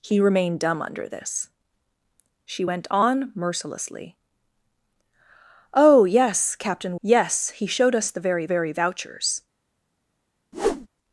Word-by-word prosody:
He 210 -1 0
remained 185 -4 +2
dumb 165 -1 -1
under - - -8
this. - - -6 0.9
She 185 - -6
went 180 -1 -4
on 250 +6 +1
mercilessly. 175 -2 -7 1.6
"Oh, 285 -3 +8
yes, 235 +2 +3
Captain. 185 -3 -6
Yes, 225 +2 +2
he 205 - -7
showed 250 +6 +2
us 220 -2 +1
the 185 - -9
very 175 -3 -2
very 165 -2 -2
vouchers. 175 +3 -3
190 Hz, 110 wpm, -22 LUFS, 175-230 Hz, 1.6 s, Oh